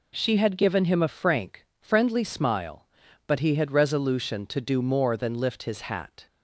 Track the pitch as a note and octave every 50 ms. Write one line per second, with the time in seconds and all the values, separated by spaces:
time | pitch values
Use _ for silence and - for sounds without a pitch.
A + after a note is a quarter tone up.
0 | _ _ - - - A3 A3 G3+ G#3+ G#3+ F#3 - G3+ F#3+ F3 G3 F#3+ E3+ F#3 E3+
1 | E3 D3 - - - F3+ D#3 A#2+ F#2+ F2+ - - _ _ _ _ _ - A3 G#3+
2 | A#3 B3 A3 A#3+ A3 - - - D3+ B2 A2 F#2+ F2 D#2+ D2+ - _ _ _ _
3 | _ - - _ _ - D3 B2 C#3+ D#3+ D3 D3+ D#3 C#3 C#3 D3 D3+ C#3 D3+ C#3+
4 | C#3 C3+ B2+ B2+ - - - G2+ G2+ - - C#3 A#2+ C3 C3+ B2+ B2 B2+ C3+ C#3
5 | C3+ B2 A#2 A2 B2 A#2 A#2 A#2+ B2+ B2+ - - - B2 G#2+ - - - A2 F2+
6 | D#2+ - _ - - _ _ _